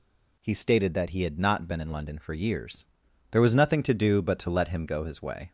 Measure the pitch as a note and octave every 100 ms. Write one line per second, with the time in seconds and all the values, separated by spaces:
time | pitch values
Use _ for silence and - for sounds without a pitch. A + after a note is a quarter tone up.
0 | _ _ _ _ - G2+ - A2+ F#2+ E2
1 | E2+ F#2 F2 D2+ G2 G#2 E2+ E2 D#2 D2+
2 | D2 D2+ - D#2+ G#2+ E2 A1 - _ _
3 | _ _ _ A2 A#2+ B2 D3 D3+ C#3 A2
4 | G#2+ G2+ F2 F2+ - F2 E2 F2 D#2 D#2
5 | D#2+ C#2+ C#2+ A1+ F2+